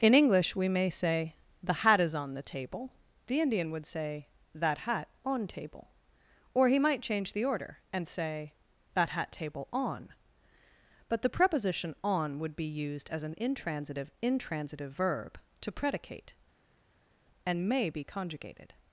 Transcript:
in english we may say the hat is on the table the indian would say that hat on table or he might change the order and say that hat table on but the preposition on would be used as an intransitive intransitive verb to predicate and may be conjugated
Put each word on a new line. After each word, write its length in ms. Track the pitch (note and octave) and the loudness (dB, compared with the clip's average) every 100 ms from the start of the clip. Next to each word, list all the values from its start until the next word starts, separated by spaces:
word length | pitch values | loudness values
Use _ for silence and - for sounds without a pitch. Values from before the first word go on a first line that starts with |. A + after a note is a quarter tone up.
in 140 | A3 | 10
english 400 | C4+ D4 F#3+ F3 | 8 8 6 4
we 120 | G3 F#3 | 0 0
may 220 | F#3 F#3 | 2 0
say 460 | - E3+ E3 D#3+ - - _ | 2 2 2 -2 -10 -20 _
the 200 | F3 F3 | -2 4
hat 180 | A3 G3+ | 6 6
is 140 | E3+ | 4
on 180 | D3+ C#3 | 0 -4
the 80 | C3+ | -8
table 480 | - C#3 C3 G3+ B3+ _ _ _ - | -8 -8 -6 -8 -10 _ _ _ -4
the 120 | C#4 | 0
indian 300 | D#4 G#3+ E3 | 2 2 0
would 160 | D#3+ | -4
say 440 | D3+ E3 D3+ D3+ D3 _ _ | -6 -6 -4 -6 -12 _ _
that 280 | D#3 D#3+ D3+ - | 0 0 0 -2
hat 200 | G3 - _ | -2 -4 _
on 220 | C4 C4 | -4 -2
table 460 | G3+ - - - - _ _ _ _ _ _ | -4 -8 -10 -14 -20 _ _ _ _ _ _
or 140 | B3 B3+ | 4 6
he 100 | C#4 | 6
might 240 | D4 C#4 | 4 2
change 300 | - G#3 F#3+ | -2 -2 -2
the 120 | G#3 | -2
order 320 | B3+ G#3+ - C#3+ _ | -2 -2 -6 -14 _
and 140 | F#3+ E3+ | -6 -6
say 460 | - D#3+ D3+ D3+ _ _ _ _ | -4 -4 -4 -10 _ _ _ _
that 140 | - E3+ | 0 0
hat 220 | E3+ - | -2 -6
table 360 | - D#3 D3 - | -6 -8 -8 -6
on 380 | B3+ B3 A#2 F3+ - _ _ _ _ _ _ _ _ _ | -4 -2 -4 -10 -20 _ _ _ _ _ _ _ _ _
but 140 | A3+ | 0
the 80 | B3 | 0
preposition 640 | - F#4 C#4+ G3 E3+ E3 - | 4 4 4 0 -2 -6 -4
on 360 | G#3 F#3 D3+ C#3+ | 0 0 0 -2
would 160 | D#3+ | -6
be 100 | D3+ | -4
used 460 | D#3 D3+ D3 D3 - | -6 -4 -4 -6 -6
as 100 | D#3+ | -6
an 140 | D#3 D#3+ | -6 -4
intransitive 720 | B3 C4+ - D3+ D3 C#3+ - _ | -4 -2 -4 -6 -6 -8 -8 _
intransitive 680 | A#3+ C4 - D#3 D3 C#3+ C#3+ | -2 -2 -2 -6 -6 -8 -10
verb 480 | C3+ F#3 C3 - - _ _ | -2 0 0 -6 -16 _ _
to 140 | - | -10
predicate 600 | - C#4+ A3+ - F2+ - - _ _ _ _ _ _ _ _ _ _ | -4 -4 -4 -8 -14 -14 -20 _ _ _ _ _ _ _ _ _ _
and 220 | - F3 F#3 | -4 -2 0
may 220 | C4+ F#3+ | 0 0
be 160 | D3+ | -4
conjugated 680 | C#3+ G3+ F3+ D#3 F#2 - - - _ | -8 -6 -6 -8 -14 -16 -20 -20 _